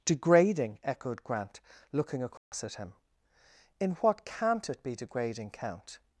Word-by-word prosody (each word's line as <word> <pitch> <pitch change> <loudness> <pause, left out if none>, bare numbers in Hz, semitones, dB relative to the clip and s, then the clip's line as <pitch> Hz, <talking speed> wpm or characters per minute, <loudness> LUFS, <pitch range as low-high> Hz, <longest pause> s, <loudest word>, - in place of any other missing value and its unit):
"Degrading?" 170 - +6
echoed 125 -3 -4
Grant, 105 -5 -5 0.3
looking 145 -2 -1
across 125 - -8
at - - -7
him. - - -12 0.8
"In 195 -1 +1
what 215 +4 +3
can't 225 -1 0
it 140 - -6
be 125 -3 -6
degrading, 115 -4 -5
Count?" - - -9
140 Hz, 135 wpm, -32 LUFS, 120-185 Hz, 0.8 s, Degrading